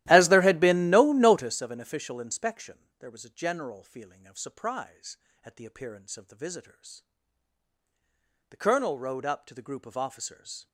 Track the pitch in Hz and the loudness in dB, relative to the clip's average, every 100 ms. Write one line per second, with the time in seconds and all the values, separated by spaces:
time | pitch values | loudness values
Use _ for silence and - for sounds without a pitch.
0 | - 175 170 190 190 165 175 180 175 190 | 8 6 8 6 6 4 4 4 4 4
1 | 294 277 233 196 120 - 120 120 113 - | 4 4 4 4 0 -10 -10 -12 -12 -12
2 | - 123 117 - 226 220 - - _ _ | -10 -12 -10 -8 -8 -8 -20 -20 _ _
3 | 127 113 117 - 170 175 135 98 _ 127 | -20 -18 -20 -8 -8 -8 -12 -14 _ -20
4 | 101 92 95 98 - _ 220 254 113 85 | -20 _ -20 -16 -16 _ -8 -8 -14 _
5 | - - _ _ 120 - 113 - 127 104 | -20 -20 _ _ -20 -18 -20 -14 -14 -14
6 | 98 - 98 107 160 175 - _ - - | -16 -16 -18 -14 -12 -12 -18 _ -20 -20
7 | _ _ _ _ _ _ _ _ _ _ | _ _ _ _ _ _ _ _ _ _
8 | _ _ _ _ _ - 196 269 233 139 | _ _ _ _ _ -4 -2 0 -2 -6
9 | 131 131 139 147 - 127 117 139 117 127 | -8 -8 -6 -8 -12 -18 -12 -14 -10 -8
10 | 131 - - - - - _ | -8 -10 -14 -14 -20 -20 _